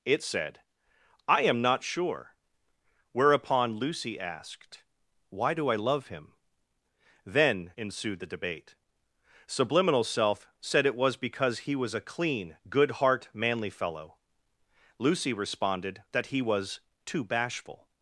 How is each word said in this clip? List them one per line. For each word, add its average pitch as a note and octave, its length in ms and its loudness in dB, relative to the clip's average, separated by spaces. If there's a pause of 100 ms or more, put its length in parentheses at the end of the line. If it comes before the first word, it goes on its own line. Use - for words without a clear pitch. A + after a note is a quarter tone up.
It C#3+ 180 2
said: D2+ 380 -6 (680)
"I - 140 4
am C3 200 2
not B2+ 220 2
sure." C#3+ 500 -6 (760)
Whereupon B2+ 640 4
Lucy A#2+ 440 -4
asked: - 680 -12 (460)
"Why A#2 240 -2
do D#3 140 -2
I A#2 80 2
love B2+ 320 -2
him?" D#2+ 260 -16 (920)
Then G2+ 500 2
ensued G#2 460 -6
the F#2 60 -10
debate. E2+ 500 -8 (680)
Subliminal C#3 580 2
self G#2+ 440 0 (120)
said C#3 260 2
it C3 80 4
was B2+ 220 2
because B2 440 -2
he C#3+ 140 -4
was B2 200 -2
a G#2+ 80 -4
clean, A2+ 560 -6 (120)
good C#3 220 4
heart, C3 420 2
manly A2+ 360 -2
fellow. D#2+ 480 -8 (800)
Lucy C#3+ 360 0
responded G2 760 -4
that B2 160 -2
he C3+ 140 -2
was G2+ 380 -2 (260)
too D3 180 -4
bashful. - 640 -6 (140)